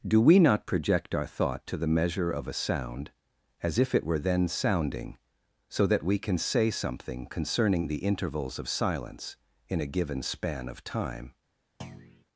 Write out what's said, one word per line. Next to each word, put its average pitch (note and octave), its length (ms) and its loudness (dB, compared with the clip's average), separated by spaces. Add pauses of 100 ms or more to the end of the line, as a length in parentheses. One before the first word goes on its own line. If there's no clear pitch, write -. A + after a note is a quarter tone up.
Do G#2+ 120 6
we D#3 200 8
not B2+ 260 6
project F2+ 480 0
our D2 140 0
thought C2 400 -2
to - 100 -4
the D#2 100 -2
measure E2+ 440 2
of C#2 160 -4
a C2+ 60 -6
sound, C2 580 -4 (500)
as E2+ 160 0
if B2+ 160 2
it A#2 100 2
were E2 140 0
then F2+ 300 2
sounding, C#2 720 -2 (500)
so - 160 2
that F#2+ 160 2
we G2 160 2
can F#2 220 0
say A2+ 320 0
something B1+ 560 -6
concerning F2 580 0
the D2 180 -4
intervals D2+ 540 -2
of C2+ 100 -8
silence C#2 680 -4 (320)
in F2+ 120 -2
a D2+ 60 -2
given C#2+ 380 -2
span C2+ 460 -6
of A#1 140 -12
time? B1+ 520 -6 (1000)